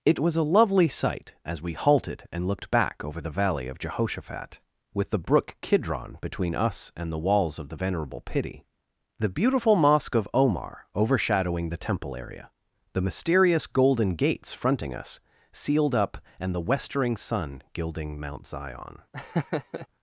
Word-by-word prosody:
It 155 +2 +5
was 165 +2 +1
a 165 - +3
lovely 195 +2 +6
sight 140 - -2
as 85 0 -6
we 85 0 -5
halted 145 - +2
and 85 +1 -3
looked 100 +1 -4
back - - +2
over 75 +3 -7
the 80 -2 -8
Valley 90 -10 +1
of 65 - -9
Jehoshaphat, - - -5 0.4
with 100 0 -1
the 110 - +1
brook 80 - +2
Kidron - - -1
between 85 -2 -3
us 110 -3 -1
and 85 -1 -5
the 80 - -3
walls 90 -3 +2
of 75 -3 -9
the 80 - -9
venerable 85 -5 -4
pity, - - -4 0.5
the 110 - +1
beautiful 230 - +4
Mosque 150 -6 +4
of 110 -3 +2
Omar 130 -7 +1
overshadowing 95 -6 +2
the 85 +1 -5
Temple 70 - -4
area, 60 - -12 0.4
the 95 - 0
mysterious 170 - +4
Golden 130 -8 +3
Gates - - 0
fronting - - -1
us, - - -8 0.3
sealed 145 -2 +2
up, 105 -3 0 0.2
and 95 0 -3
the 85 - -2
westering 125 0 0
sun 80 - -3
gilding 80 -2 -5
Mount 75 0 -9
Zion. 70 -2 -10
95 Hz, 160 wpm, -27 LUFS, 80-140 Hz, 0.5 s, lovely